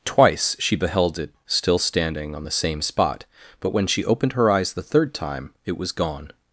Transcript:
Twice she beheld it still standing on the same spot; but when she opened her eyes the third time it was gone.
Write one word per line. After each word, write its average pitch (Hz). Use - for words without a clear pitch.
Twice -
she -
beheld 87
it 76
still -
standing 78
on 73
the 76
same 80
spot; -
but -
when 101
she 95
opened 117
her 120
eyes 95
the 92
third 151
time 69
it 92
was 92
gone. 76